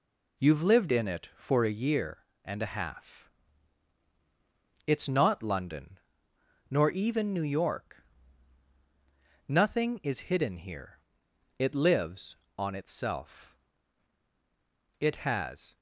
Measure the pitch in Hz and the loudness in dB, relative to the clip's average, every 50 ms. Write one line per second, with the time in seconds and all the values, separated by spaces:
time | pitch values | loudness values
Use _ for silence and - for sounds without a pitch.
0 | _ _ _ _ _ _ _ _ 131 147 156 151 160 185 226 247 208 143 127 117 | _ _ _ _ _ _ _ _ 4 6 6 6 6 6 6 6 6 4 2 2
1 | 110 98 87 85 - - _ - - - 135 123 113 110 107 107 120 143 151 131 | 2 0 -4 -4 -6 -12 _ -20 -2 2 2 4 4 2 0 -2 -2 0 0 0
2 | 85 78 - _ _ _ _ _ _ - 101 104 107 - - 107 90 78 - - | -2 -4 -8 _ _ _ _ _ _ -10 -6 -6 -6 -6 -4 -6 -6 -6 -8 -12
3 | - - - - - _ _ _ _ _ _ _ _ _ _ _ _ _ _ _ | -18 -20 -20 -20 -20 _ _ _ _ _ _ _ _ _ _ _ _ _ _ _
4 | _ _ _ _ _ _ _ _ _ _ _ _ _ _ _ _ - - 151 147 | _ _ _ _ _ _ _ _ _ _ _ _ _ _ _ _ 0 0 0 0
5 | - - 131 135 151 208 214 - 113 107 98 95 92 87 80 71 69 71 92 - | 0 -2 2 4 4 2 2 -2 -2 -2 -2 -2 -2 -6 -8 -10 -10 -14 -20 -20
6 | _ _ _ _ _ _ _ _ _ _ _ _ _ _ 131 143 147 151 - 190 | _ _ _ _ _ _ _ _ _ _ _ _ _ _ 2 2 2 2 2 0
7 | 202 233 220 220 214 208 196 175 156 147 139 151 175 151 92 - _ _ - - | -2 0 0 -2 -2 -2 -2 -2 -2 0 0 0 0 0 -2 -6 _ _ -20 -20
8 | _ _ _ _ - - - _ _ _ _ _ _ _ _ _ _ _ _ _ | _ _ _ _ -20 -20 -20 _ _ _ _ _ _ _ _ _ _ _ _ _
9 | _ _ _ _ _ _ _ _ _ - 139 160 202 208 - 233 233 240 240 214 | _ _ _ _ _ _ _ _ _ 0 2 2 2 4 2 -2 -2 -2 -4 -4
10 | - 147 131 - - - 175 180 156 110 92 85 82 95 82 71 64 - - _ | -4 -4 -4 -4 -2 -2 0 0 0 -2 -4 -8 -10 -10 -10 -10 -12 -16 -20 _
11 | _ _ _ _ _ _ _ _ _ _ _ _ 127 131 139 143 147 175 175 113 | _ _ _ _ _ _ _ _ _ _ _ _ -2 -2 0 2 4 4 4 4
12 | 85 82 92 98 - - - _ _ _ _ - 98 98 95 98 - - - - | 0 -4 -6 -12 -14 -14 -16 _ _ _ _ -6 -6 -4 -4 -8 -10 -10 -8 -4
13 | 127 110 90 69 71 - - - - - _ _ _ _ _ _ _ _ _ _ | -4 -4 -4 -6 -8 -14 -20 -20 -20 -20 _ _ _ _ _ _ _ _ _ _
14 | _ _ _ _ _ _ _ _ _ _ _ _ _ _ _ _ _ _ _ _ | _ _ _ _ _ _ _ _ _ _ _ _ _ _ _ _ _ _ _ _
15 | 151 151 147 - - 139 120 101 80 62 67 - - - _ _ | -2 -2 -2 0 -4 -2 -2 -2 -4 -6 -10 -14 -16 -18 _ _